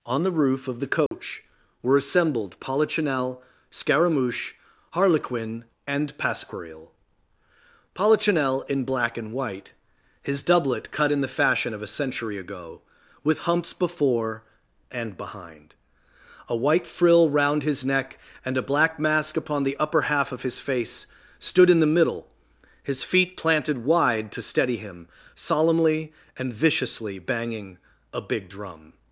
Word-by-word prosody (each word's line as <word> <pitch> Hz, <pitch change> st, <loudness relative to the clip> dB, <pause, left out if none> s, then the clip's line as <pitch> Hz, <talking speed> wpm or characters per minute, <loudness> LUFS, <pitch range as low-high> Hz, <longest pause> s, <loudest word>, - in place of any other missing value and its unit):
On 130 Hz, +7 st, -1 dB
the 190 Hz, -, 0 dB
roof 135 Hz, -5 st, 0 dB
of 125 Hz, -2 st, -6 dB
the -, -, -4 dB
coach -, -, -3 dB, 0.4 s
were 130 Hz, +3 st, +3 dB
assembled 140 Hz, -, +3 dB
Polichinelle, 135 Hz, -3 st, -1 dB, 0.3 s
Scaramouche, 145 Hz, -5 st, 0 dB, 0.4 s
Harlequin, 120 Hz, -11 st, -1 dB, 0.2 s
and 145 Hz, +1 st, -4 dB
Pasquariel. 80 Hz, -1 st, -5 dB, 1.1 s
Polichinelle 180 Hz, -9 st, +3 dB
in 135 Hz, -2 st, -2 dB
black 120 Hz, -3 st, -2 dB
and 110 Hz, -1 st, -8 dB
white, 115 Hz, -8 st, -7 dB, 0.5 s
his 140 Hz, 0 st, 0 dB
doublet 170 Hz, -8 st, +1 dB
cut 150 Hz, -1 st, 0 dB
in 145 Hz, -, 0 dB
the 135 Hz, -, -1 dB
fashion 125 Hz, -3 st, 0 dB
of 105 Hz, -, -9 dB
a 105 Hz, -, -7 dB
century 120 Hz, -7 st, -1 dB
ago, 90 Hz, -3 st, -12 dB, 0.5 s
with 155 Hz, 0 st, +1 dB
humps 170 Hz, 0 st, +1 dB
before 125 Hz, -11 st, -2 dB, 0.5 s
and 115 Hz, -6 st, -7 dB
behind, 80 Hz, -6 st, -14 dB, 0.7 s
a -, -, -2 dB
white 150 Hz, +9 st, +1 dB
frill 170 Hz, -2 st, +4 dB
round 145 Hz, 0 st, +1 dB
his 145 Hz, -3 st, +2 dB
neck 135 Hz, 0 st, -2 dB, 0.3 s
and 130 Hz, 0 st, -3 dB
a 130 Hz, -, -2 dB
black 155 Hz, +3 st, +1 dB
mask 155 Hz, 0 st, +2 dB
upon 145 Hz, -2 st, -2 dB
the 135 Hz, +1 st, -2 dB
upper 150 Hz, 0 st, +1 dB
half 140 Hz, -1 st, 0 dB
of 125 Hz, 0 st, -8 dB
his 130 Hz, -, +2 dB
face, 125 Hz, -4 st, +1 dB, 0.3 s
stood 180 Hz, 0 st, +5 dB
in 165 Hz, -2 st, +6 dB
the -, -, +4 dB
middle, 165 Hz, +2 st, +1 dB, 0.6 s
his 135 Hz, -2 st, +5 dB
feet 185 Hz, 0 st, +2 dB
planted 150 Hz, -6 st, 0 dB
wide 115 Hz, -9 st, +1 dB
to -, -, -3 dB
steady 125 Hz, -2 st, +2 dB
him, 90 Hz, -5 st, -14 dB, 0.3 s
solemnly 160 Hz, -1 st, +2 dB, 0.2 s
and 130 Hz, -2 st, -5 dB
viciously 110 Hz, -7 st, +2 dB
banging 110 Hz, -2 st, -6 dB, 0.4 s
a -, -, -4 dB
big 95 Hz, -5 st, -5 dB
drum. 90 Hz, -5 st, -13 dB
135 Hz, 140 wpm, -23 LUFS, 115-155 Hz, 1.1 s, in